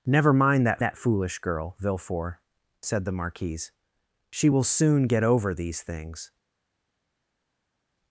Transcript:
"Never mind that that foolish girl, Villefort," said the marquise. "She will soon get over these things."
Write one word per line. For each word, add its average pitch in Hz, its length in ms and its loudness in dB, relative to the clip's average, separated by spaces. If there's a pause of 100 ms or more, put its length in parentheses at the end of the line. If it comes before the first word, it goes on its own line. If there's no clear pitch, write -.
"Never 147 280 4
mind 135 320 4
that 113 160 0
that 120 160 -2
foolish 98 440 -2
girl, 85 380 -4
Villefort," 90 640 -4 (420)
said 104 220 -4
the 95 80 -4
marquise. 85 640 -6 (580)
"She - 180 2
will 135 160 2
soon 143 440 2
get 110 160 2
over 107 320 2
these 85 260 -8
things." 82 500 -12 (1800)